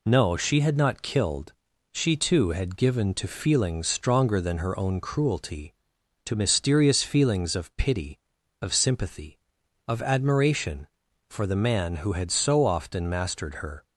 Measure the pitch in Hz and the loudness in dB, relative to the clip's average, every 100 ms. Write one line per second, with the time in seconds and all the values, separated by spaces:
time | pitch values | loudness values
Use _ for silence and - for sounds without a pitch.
0 | 110 127 98 87 - 147 147 147 139 - | 4 4 4 2 0 2 2 2 0 0
1 | - 143 95 71 71 _ _ _ _ - | -2 0 0 -4 -10 _ _ _ _ -4
2 | 165 156 - 175 92 82 92 92 127 127 | -2 0 2 2 2 0 -4 0 0 2
3 | 98 92 - - 156 147 92 82 82 - | 0 -2 -6 -4 0 2 0 -2 -4 -2
4 | - 127 127 101 87 85 92 95 95 92 | 2 2 4 2 0 -2 -4 -2 -2 -2
5 | - - 147 90 - 76 76 _ _ _ | -4 -2 -2 -2 -6 -10 -12 _ _ _
6 | _ _ - 107 98 - - 147 143 131 | _ _ -6 -2 2 2 2 4 4 4
7 | - 147 135 95 85 90 82 - - 123 | 2 2 4 2 -2 -4 -6 -2 0 0
8 | 71 - _ _ _ _ 101 - 135 127 | -4 -14 _ _ _ _ -2 0 2 0
9 | 98 - 78 _ _ _ _ _ - 117 | -4 -8 -16 _ _ _ _ _ -6 -4
10 | 123 135 139 139 147 147 - 71 73 _ | 0 0 2 4 2 2 -4 -8 -12 _
11 | _ _ _ - 101 98 113 110 87 85 | _ _ _ -4 0 2 2 0 0 -2
12 | 101 87 87 - - 147 127 85 - 95 | -2 -2 -2 -2 2 2 2 0 -2 -4
13 | 87 90 90 - 78 76 76 76 _ | -2 -2 -4 -6 -10 -10 -12 -12 _